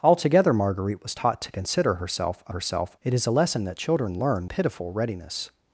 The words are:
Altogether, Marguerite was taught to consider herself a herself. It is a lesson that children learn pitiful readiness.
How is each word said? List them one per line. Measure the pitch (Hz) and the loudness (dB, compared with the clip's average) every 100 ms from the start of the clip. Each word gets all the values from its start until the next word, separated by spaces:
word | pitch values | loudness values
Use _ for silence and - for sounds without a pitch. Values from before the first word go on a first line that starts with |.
Altogether, | 151 175 151 170 185 | 6 6 6 6 6
Marguerite | 113 98 98 98 104 | 2 2 0 -2 -4
was | - | -8
taught | - 120 113 | -2 -2 -2
to | - | -8
consider | - 92 - 151 87 | -8 -2 0 2 0
herself | 95 - 87 90 - | -4 -4 -4 -4 -10
a | |
herself. | 90 - 87 87 _ | -8 -4 -4 -4 _
It | - | -2
is | 123 117 | 0 2
a | |
lesson | 123 170 123 | 2 2 0
that | 98 87 | -4 -4
children | - 160 110 87 | -2 0 0 -2
learn | 135 101 90 | -2 -2 -2
pitiful | - 165 - 87 | -2 -2 -4 -6
readiness. | 98 117 92 78 - - _ _ | -4 -4 -6 -10 -12 -12 _ _